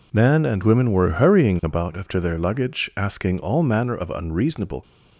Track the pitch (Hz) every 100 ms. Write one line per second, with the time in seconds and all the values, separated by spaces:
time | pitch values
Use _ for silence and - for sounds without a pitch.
0 | _ 101 120 156 147 101 110 117 123 95
1 | 87 82 151 202 120 87 82 85 85 85
2 | 90 95 87 82 87 113 117 - - -
3 | 98 - 95 92 - 143 156 110 123 117
4 | 87 - 82 80 143 - 101 65 - _
5 | _